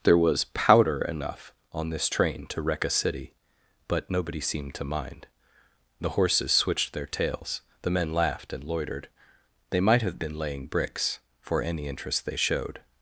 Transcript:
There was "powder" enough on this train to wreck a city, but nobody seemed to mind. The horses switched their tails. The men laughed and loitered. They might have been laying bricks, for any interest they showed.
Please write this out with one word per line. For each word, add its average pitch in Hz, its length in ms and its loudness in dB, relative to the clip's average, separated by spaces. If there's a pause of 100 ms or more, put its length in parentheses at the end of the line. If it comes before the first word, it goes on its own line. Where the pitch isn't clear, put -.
There 87 140 8
was 82 280 2
"powder" 107 560 6
enough 73 520 -6 (200)
on 80 160 -2
this 80 200 -2
train 76 400 0
to - 140 -6
wreck 76 240 -2
a 71 40 -2
city, - 440 -2 (540)
but 82 220 -2
nobody 85 300 -2
seemed 71 360 -6
to - 100 -6
mind. 71 420 -6 (720)
The 82 120 -2
horses 90 400 0
switched - 420 0
their 73 120 -4
tails. - 560 -4 (200)
The 90 100 -2
men 85 220 0
laughed 80 400 0
and 69 100 -8
loitered. 76 460 -4 (640)
They 90 100 2
might 113 200 6
have 98 160 -2
been 76 200 -6
laying 71 300 -4
bricks, - 540 -4 (220)
for 78 200 0
any 78 260 -2
interest 71 380 -6
they 71 100 -4
showed. - 440 -2 (220)